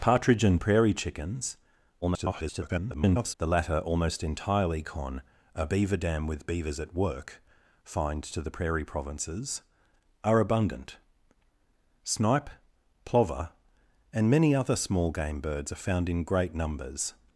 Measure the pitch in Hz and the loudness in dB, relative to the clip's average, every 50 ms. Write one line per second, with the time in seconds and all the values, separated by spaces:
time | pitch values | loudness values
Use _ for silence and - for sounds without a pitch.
0 | - 117 123 123 - - 120 107 117 101 90 85 - 107 101 113 113 107 98 - | 4 4 4 4 6 4 6 6 6 6 6 4 4 4 6 6 6 4 2 0
1 | - 87 - - 73 87 113 131 - - - _ _ _ _ _ _ _ _ _ | -4 -6 -6 -6 -6 -6 -6 -6 -8 -8 -10 _ _ _ _ _ _ _ _ _
2 | 87 87 90 - - 82 - - 80 76 - - 87 - - 85 92 123 - 73 | 0 0 0 0 -2 -4 -4 -4 -8 -8 -6 -8 -6 -4 -2 -2 -2 -4 -4 2
3 | 78 98 90 120 113 - - _ 82 80 87 87 82 82 80 78 - 85 85 85 | 2 4 4 2 0 -4 -6 _ 0 2 2 2 2 2 -2 -2 0 0 0 2
4 | 85 82 - - - 78 76 - - 104 101 101 95 85 80 80 78 - - 82 | 2 0 0 -2 -4 -4 -6 -4 -2 0 2 2 2 2 0 -4 -6 -8 -8 -8
5 | 71 65 65 67 - _ _ _ _ _ _ - 78 76 98 98 101 92 101 87 | -8 -8 -8 -10 -14 _ _ _ _ _ _ -6 -2 0 0 0 2 0 0 0
6 | 87 85 80 78 78 78 78 71 - - 85 85 78 78 73 80 76 - 87 87 | 0 -2 -2 -2 -2 -4 -4 -6 -4 -4 -4 -4 -2 -4 -4 -6 -8 -6 -2 -2
7 | 98 87 65 65 - - - - _ _ _ _ _ _ _ _ _ - - 90 | -2 -2 -2 -6 -10 -16 -20 -20 _ _ _ _ _ _ _ _ _ -6 -4 -2
8 | 78 73 76 76 73 - - 87 73 76 - - 90 82 82 80 76 - - 78 | -2 0 -2 -4 -8 -6 -8 -6 -6 -6 -6 -4 -2 0 0 0 -2 -4 -6 -6
9 | 71 71 73 73 - 82 80 104 135 - - - _ _ _ _ _ _ _ _ | -6 -6 -8 -8 -8 -8 -8 -8 -8 -8 -10 -10 _ _ _ _ _ _ _ _
10 | _ _ _ _ - 107 113 113 107 101 110 113 110 87 64 64 67 - - - | _ _ _ _ 0 4 4 4 4 4 4 2 2 2 0 -4 -10 -16 -18 -20
11 | _ _ _ _ _ _ _ _ _ _ _ _ _ _ _ _ _ _ _ _ | _ _ _ _ _ _ _ _ _ _ _ _ _ _ _ _ _ _ _ _
12 | _ - - - 110 107 127 147 - - - - _ _ _ _ _ _ _ _ | _ -6 -2 0 2 2 2 2 0 -6 -20 -20 _ _ _ _ _ _ _ _
13 | _ - - 120 117 78 69 65 82 - _ _ _ _ _ _ _ _ _ _ | _ 2 2 2 4 2 0 -6 -8 -10 _ _ _ _ _ _ _ _ _ _
14 | _ _ - 113 110 110 131 160 165 151 139 135 127 - 127 - - - 98 90 | _ _ -2 2 4 4 6 6 6 4 4 2 2 0 -2 -2 0 0 0 2
15 | 85 82 73 - 76 76 76 73 71 78 73 73 71 - - - - 104 92 87 | 2 0 0 -2 -4 -4 -6 -6 -4 -4 -4 -4 -6 -8 -10 -8 -4 -2 0 0
16 | 87 87 85 85 80 - 95 92 90 - - 82 82 78 76 71 65 65 71 71 | 0 0 0 -2 0 0 0 0 0 0 -2 -4 -4 -4 -4 -6 -8 -10 -8 -8
17 | - - - _ _ _ _ | -8 -8 -10 _ _ _ _